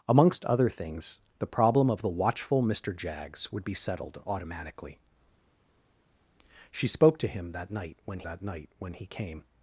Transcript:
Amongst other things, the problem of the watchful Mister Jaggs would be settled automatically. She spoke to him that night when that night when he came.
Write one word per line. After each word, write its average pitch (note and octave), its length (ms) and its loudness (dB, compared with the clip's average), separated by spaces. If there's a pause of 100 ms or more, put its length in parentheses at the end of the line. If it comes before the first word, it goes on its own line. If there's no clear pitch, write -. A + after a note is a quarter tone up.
Amongst D3+ 380 6
other A#2+ 240 2
things, D#2+ 520 -8 (180)
the - 80 -2
problem B2 440 4
of G#2 100 -2
the G#2 80 0
watchful A2 540 0
Mister G#2+ 280 0
Jaggs D2+ 600 -8
would G#2 120 -6
be G2 120 -6
settled E2+ 500 -4
automatically. E2 720 -8 (1700)
She - 160 -2
spoke D#3 320 6
to A#2 80 -2
him E2+ 240 -6
that F2 180 -10
night F#2 380 -8
when F#2+ 140 -8
that F2+ 180 -10
night F2 400 -10
when F2+ 140 -10
he F#2+ 120 -14
came. E2 380 -10 (180)